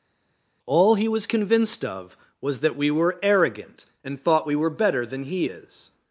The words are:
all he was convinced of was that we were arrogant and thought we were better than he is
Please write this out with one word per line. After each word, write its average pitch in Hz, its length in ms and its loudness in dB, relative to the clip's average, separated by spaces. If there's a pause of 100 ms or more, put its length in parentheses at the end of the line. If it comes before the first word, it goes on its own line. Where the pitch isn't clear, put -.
(680)
all 180 260 6
he 214 140 2
was 220 180 0
convinced 220 640 0
of 95 320 -10 (240)
was 135 160 -4
that 147 180 0
we 147 140 2
were 170 320 0
arrogant 165 640 0 (180)
and 135 160 -8
thought 156 260 2
we 147 100 -2
were 156 140 0
better 147 360 0
than 131 160 -8
he 156 240 -4
is - 460 -10 (200)